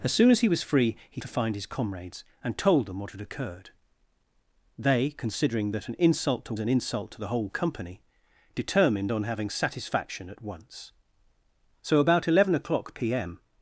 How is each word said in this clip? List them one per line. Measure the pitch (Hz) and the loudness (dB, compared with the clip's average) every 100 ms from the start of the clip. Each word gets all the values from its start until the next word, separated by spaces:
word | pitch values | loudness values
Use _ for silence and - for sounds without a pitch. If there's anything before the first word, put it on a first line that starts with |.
As | 131 | -2
soon | - 240 | 6 6
as | 240 | 6
he | 220 | 4
was | 170 | 0
free | - 139 120 - - | 2 2 2 0 -14
he | - | -12
to | - | -6
find | - 113 104 | -2 -2 -4
his | - | -6
comrades, | - 110 92 90 - - _ | -4 -4 -4 -10 -14 -20 _
and | - - | -8 0
told | 196 160 98 | 4 4 2
them | 95 | -8
what | 101 | -8
had | 98 | -10
occurred: | 104 - 120 87 - _ _ _ _ _ _ _ _ _ _ - | -12 -8 -8 -10 -18 _ _ _ _ _ _ _ _ _ _ -2
they, | 135 127 139 | 2 2 0
considering | - 113 - 147 113 104 | -2 -6 0 0 0 -2
that | 104 - | -4 -6
an | 113 | 2
insult | 170 160 - 120 | 4 4 0 -2
to | - 107 | -4 -4
an | 110 | 0
insult | 127 - 110 95 | 0 0 -6 -8
to | - | -10
the | 101 | -4
whole | 120 104 | -4 -4
company, | - 175 - 90 90 _ _ _ _ _ | -2 -4 -4 -12 -12 _ _ _ _ _
determined | - - 196 160 101 98 | -8 0 4 4 2 0
on | 110 | -2
having | 104 110 104 | -2 -4 -6
satisfaction | - 139 - - 107 - - 90 | -4 -4 -4 -4 -4 -4 -12 -12
at | - | -12
once, | 104 85 - - - _ _ _ _ _ _ _ _ _ | -10 -10 -14 -20 -20 _ _ _ _ _ _ _ _ _
so | - 151 | 2 4
about | 143 170 - | 4 4 4
eleven | 170 196 | 4 4
o'clock | 156 - 143 - | 2 0 -4 -4
P.M. | - 117 123 87 87 _ _ | -4 -2 -2 -4 -10 _ _